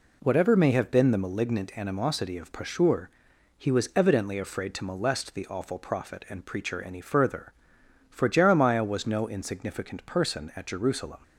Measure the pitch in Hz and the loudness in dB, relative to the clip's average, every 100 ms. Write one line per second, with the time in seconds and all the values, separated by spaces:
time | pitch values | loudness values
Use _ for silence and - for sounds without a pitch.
0 | _ _ 135 127 185 214 151 127 107 127 | _ _ 2 4 6 6 6 4 4 4
1 | 135 107 92 98 120 113 95 - 98 95 | 4 2 0 -2 -2 -2 -4 -8 -6 -4
2 | 117 - 92 90 82 - 110 - 170 120 | -4 -4 -6 -8 -12 -12 -10 2 2 2
3 | 92 _ _ _ _ _ 143 127 - - | -4 _ _ _ _ _ 0 0 0 2
4 | 185 131 101 98 95 - 95 - 95 92 | 4 4 0 -6 -6 -6 -6 -6 -8 -4
5 | 120 135 - - 92 95 - 90 - 98 | -2 -2 -6 -12 -10 -10 -10 -12 -6 -8
6 | - 92 - 95 - 104 - 90 92 92 | -6 -16 -12 -14 -10 -10 -8 -8 -10 -14
7 | - 143 127 - - _ _ _ _ _ | -2 2 2 -2 -14 _ _ _ _ _
8 | _ - 123 165 190 175 127 113 107 101 | _ -2 2 4 6 6 4 2 0 -4
9 | - 107 113 101 - 92 110 - - 95 | -2 -2 -2 -6 -8 -8 -8 -8 -10 -12
10 | - 175 165 - 78 - - 90 123 - | -4 -2 -2 -4 -10 -12 -10 -2 -2 -2
11 | 78 - _ | -8 -14 _